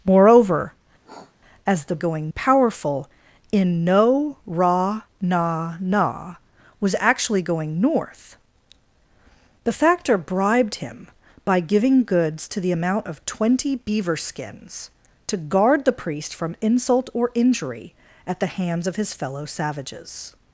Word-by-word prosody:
Moreover, 195 Hz, +1 st, +7 dB, 0.9 s
as 190 Hz, -7 st, +1 dB
the 175 Hz, -, -5 dB
going, 155 Hz, -1 st, -4 dB
powerful 220 Hz, -, +2 dB, 0.4 s
In 180 Hz, -5 st, +1 dB
no 250 Hz, +10 st, +4 dB
ra 185 Hz, +3 st, +1 dB, 0.2 s
na 170 Hz, -3 st, -1 dB
na 185 Hz, -2 st, -1 dB, 0.5 s
was 200 Hz, -2 st, +1 dB
actually 225 Hz, -2 st, +2 dB
going 165 Hz, -2 st, -4 dB
north 270 Hz, +10 st, -2 dB, 1.3 s
the 235 Hz, -, 0 dB
factor 315 Hz, -3 st, +3 dB
bribed 200 Hz, +6 st, +1 dB
him -, -, -13 dB, 0.4 s
by 185 Hz, -2 st, +3 dB
giving 230 Hz, +9 st, +3 dB
goods 165 Hz, -7 st, -1 dB
to 210 Hz, -, -4 dB
the 180 Hz, -2 st, -1 dB
amount 185 Hz, +5 st, -2 dB
of 160 Hz, -5 st, -12 dB
twenty 255 Hz, +5 st, 0 dB
beaver 210 Hz, -8 st, -3 dB
skins -, -, -8 dB, 0.4 s
to 210 Hz, -, -2 dB
guard 200 Hz, -, +2 dB
the 260 Hz, -, +4 dB
priest 155 Hz, -9 st, -7 dB
from 165 Hz, 0 st, -7 dB
insult 250 Hz, +3 st, +1 dB
or 240 Hz, +1 st, -1 dB
injury 235 Hz, +1 st, -1 dB, 0.3 s
at 180 Hz, +1 st, -6 dB
the 195 Hz, -, -2 dB
hands 175 Hz, -1 st, -4 dB
of 190 Hz, -, -4 dB
his 210 Hz, -1 st, -2 dB
fellow 140 Hz, +3 st, -8 dB
savages. 150 Hz, -3 st, -8 dB
190 Hz, 125 wpm, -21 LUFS, 170-235 Hz, 1.3 s, Moreover